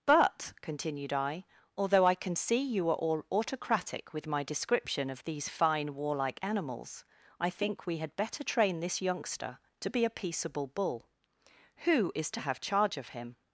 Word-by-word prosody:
"But," 300 +4 +6
continued 145 -3 -5
I, 140 +6 -1 0.3
"although 195 -1 +6
I 180 - +8
can 180 -1 -4
see 235 +8 +2
you 210 -11 0
are 165 - +4
all 160 -1 0
autocratic 225 -3 -1
with 155 - -5
my 145 -2 0
description 145 - 0
of 130 - -8
these 150 -3 -4
fine, 155 -3 +2
warlike 140 -2 -1
animals, 190 - -4 0.3
I 175 +1 +1
think 205 +3 -3
we 170 -2 -1
had 160 -1 -6
better 220 +8 -2
train 205 - +3
this 175 +2 -1
youngster 180 -1 -3 0.2
to - - -2
be 235 -2 +3
a 230 - -4
peaceable 165 -6 -3
bull. 195 +9 -2 0.8
Who 280 - +4
is 155 -1 -1
to - - -4
have 130 -2 -3
charge 205 -2 +3
of 135 -4 -8
him?" 120 0 -9
165 Hz, 175 wpm, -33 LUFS, 145-200 Hz, 0.8 s, I